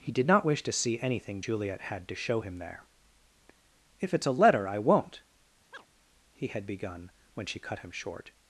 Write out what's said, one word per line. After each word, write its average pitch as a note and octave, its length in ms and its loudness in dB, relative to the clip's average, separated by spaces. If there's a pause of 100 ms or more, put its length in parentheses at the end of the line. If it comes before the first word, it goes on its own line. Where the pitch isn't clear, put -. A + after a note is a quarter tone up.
He - 80 -6
did B2+ 160 2
not F#3+ 200 6
wish D3+ 180 2
to A#2 80 -2
see A#2 280 0
anything G#2+ 420 -4
Juliet G2+ 420 -2
had F2+ 260 -8
to - 60 -8
show A2+ 280 0
him F2+ 180 -10
there. E2+ 240 -12 (1160)
"If F#3 140 -2
it's - 140 0
a C3+ 140 2
letter, C#3 280 8
I G2+ 100 -2
won't" D#3 440 2 (1120)
he C3+ 160 -8
had G2+ 180 -8
begun F#2 460 -10 (220)
when G#2+ 120 -6
she - 140 -8
cut - 260 -8
him F2+ 60 -14
short. - 400 -10 (180)